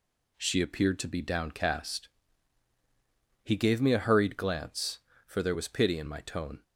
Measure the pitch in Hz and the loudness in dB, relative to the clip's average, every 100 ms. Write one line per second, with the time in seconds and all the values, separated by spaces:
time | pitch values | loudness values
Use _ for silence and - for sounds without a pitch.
0 | _ _ _ _ - 92 85 - 98 90 | _ _ _ _ -2 0 0 2 0 0
1 | 90 87 76 85 80 - 87 76 - - | -4 -6 -4 -4 -4 -2 0 0 -6 -10
2 | - _ _ _ _ _ _ _ _ _ | -10 _ _ _ _ _ _ _ _ _
3 | _ _ _ _ - 104 110 113 135 117 | _ _ _ _ -2 2 4 4 4 2
4 | 117 107 101 - 98 82 - - - - | 6 4 4 0 -2 -2 -6 -6 -8 -8
5 | _ _ _ - 90 87 - - 107 82 | _ _ _ -2 0 -2 -4 0 2 2
6 | 73 76 - 87 76 73 _ | -6 -10 -8 -8 -8 -12 _